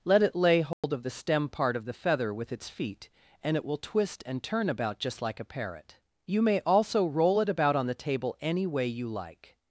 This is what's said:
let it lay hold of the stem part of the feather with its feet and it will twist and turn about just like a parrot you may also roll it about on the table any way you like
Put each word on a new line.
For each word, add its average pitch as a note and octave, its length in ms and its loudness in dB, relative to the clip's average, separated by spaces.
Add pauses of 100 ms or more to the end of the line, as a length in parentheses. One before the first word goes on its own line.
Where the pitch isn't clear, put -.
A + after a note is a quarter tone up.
let G3+ 200 6
it G3+ 120 2
lay E3+ 260 6
hold D3+ 320 -4
of B2 100 -4
the B2+ 60 -4
stem D3 380 0
part C3 280 0
of A2+ 100 -4
the A#2+ 80 -6
feather B2+ 400 0
with A#2 180 -6
its - 180 -8
feet - 400 -8 (340)
and D#3 120 0
it D3+ 80 -2
will D3 140 -4
twist - 480 -2
and B2+ 160 -6
turn A3 280 -2
about A2 280 -2
just - 240 -6
like A2+ 180 -4
a A2 60 -10
parrot F#2 540 -10 (260)
you G3+ 160 0
may G#3+ 200 4
also G3+ 440 2
roll E3 340 2
it G#3 100 0
about D3+ 260 2
on C3+ 100 0
the B2 80 -2
table B2+ 480 -4
any E3+ 240 -2
way C#3 220 0
you A#2+ 200 -4
like F#2 500 -10 (120)